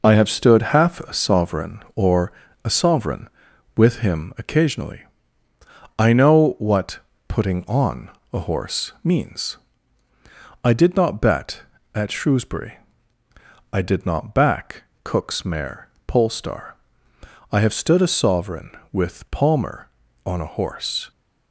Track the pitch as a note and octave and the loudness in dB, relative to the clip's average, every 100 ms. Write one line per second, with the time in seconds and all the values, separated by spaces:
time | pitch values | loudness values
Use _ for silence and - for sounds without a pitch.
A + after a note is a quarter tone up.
0 | A2 G#2+ G#2+ - B2+ A2+ A2 D3+ E3+ - | 6 6 4 2 6 6 4 2 2 -2
1 | - - - F#2+ E2+ D#2 E2+ F2+ - - | -10 -6 0 2 2 -4 -8 -12 -14 -2
2 | F#2+ F2+ F2 - _ _ A2 - E3+ D#3 | 2 2 0 -8 _ _ -4 0 0 0
3 | G2 B1+ - _ _ _ _ - A#2 - | -2 -8 -12 _ _ _ _ 4 4 4
4 | G#2+ D#2+ D#2+ - - D3+ D#3+ - D2+ - | -2 -2 -6 -14 -4 -2 -2 -4 -10 -12
5 | - _ _ _ _ _ _ - - - | -20 _ _ _ _ _ _ -20 -14 0
6 | A2+ A#2+ C#3+ D#3 D#3 - G#2 G2+ F2+ - | 4 6 6 6 4 0 0 0 -2 -14
7 | _ _ _ - G2+ F2+ - B2 B2 B1 | _ _ _ -2 -2 -2 -2 0 0 -4
8 | - - _ G2 E2+ D2+ - - - - | -14 -20 _ -8 -4 -6 -4 -8 -10 -6
9 | D#3+ E3+ D2+ - - - _ _ _ _ | -2 -2 -4 -10 -12 -12 _ _ _ _
10 | _ _ - - - - B2 A#2 F3 F#3+ | _ _ -20 -20 -20 -4 0 2 2 2
11 | E3+ G#2+ A#2 D2 - - - _ _ G#2+ | -2 0 0 0 -4 -16 -18 _ _ -6
12 | G#2 - D3+ C3+ - - - - _ _ | -6 -4 0 0 -2 -10 -12 -18 _ _
13 | _ _ _ _ _ _ _ G2 F#2 F#2 | _ _ _ _ _ _ _ -4 0 -2
14 | - D#2+ G#2+ B2+ C#3+ F2+ - - _ _ | 0 -4 -2 2 2 0 -8 -20 _ _
15 | - G2+ - - F#2+ D#2+ C2+ - - _ | -4 -4 -4 -8 -6 -6 -6 -12 -20 _
16 | - B2 A2+ - - - - - _ _ | -2 0 0 -2 -10 -12 -14 -20 _ _
17 | _ _ - - _ G#2+ G#2+ - - F3 | _ _ -20 -20 _ 0 0 0 2 2
18 | F3+ - A2 F2+ F#2+ E2 - - _ G2 | 2 0 0 0 -2 -10 -12 -20 _ -2
19 | F2 - - - D3 D3+ G2+ - - _ | -2 -4 -12 -2 0 0 -2 -10 -20 _
20 | _ _ - F2+ D#2 - F#2 - - - | _ _ -6 -6 -6 -6 -6 -6 -10 -10
21 | - _ _ _ _ | -12 _ _ _ _